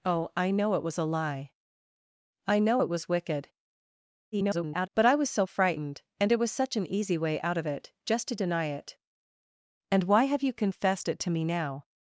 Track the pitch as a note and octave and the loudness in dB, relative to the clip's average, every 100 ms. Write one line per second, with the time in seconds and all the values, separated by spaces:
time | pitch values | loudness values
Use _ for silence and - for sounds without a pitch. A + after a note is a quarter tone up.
0 | F#3 E3+ E3 - F#3 G3 G#3 F3+ E3 D#3+ | 0 -2 -2 -2 0 2 2 0 -2 -2
1 | D#3+ D#3+ D#3 C#3 C#3+ _ _ _ _ _ | -2 -2 -2 -6 -10 _ _ _ _ _
2 | _ _ _ _ - G#3 G#3+ B3 A3+ E3+ | _ _ _ _ 0 2 4 2 2 -2
3 | - F3 - D3 - _ _ _ _ _ | 0 -2 0 -4 -6 _ _ _ _ _
4 | _ _ _ G#3 G3 E3+ D#3+ E3+ F#3 - | _ _ _ -2 0 0 -2 -4 -2 4
5 | A#3 C#4+ C#4+ - F#3+ - F#3 D3+ D3 C#3+ | 4 4 0 0 -2 2 0 0 -6 -10
6 | _ _ G3+ A#3 A3+ - C4 A3 F3+ G3 | _ _ 0 2 0 -2 -2 -2 -2 -4
7 | G3+ E3 D#3+ D#3 E3+ F3 D#3 C#3+ - _ | -2 0 0 -2 -2 -2 -4 -6 -10 _
8 | - A3+ - A3 F3+ E3+ D#3 C#3+ - - | -4 -2 -2 -4 -2 0 -2 -6 -10 -20
9 | _ _ _ _ _ _ _ _ _ G3 | _ _ _ _ _ _ _ _ _ 2
10 | F3+ G#3 C4+ C#4 C4+ - G3+ - F#3+ F#3+ | 4 4 4 0 -2 0 -2 0 -2 0
11 | - D#3+ - E3 D#3+ E3+ D3+ C#3 - _ | -4 -4 -2 0 0 -2 -4 -6 -14 _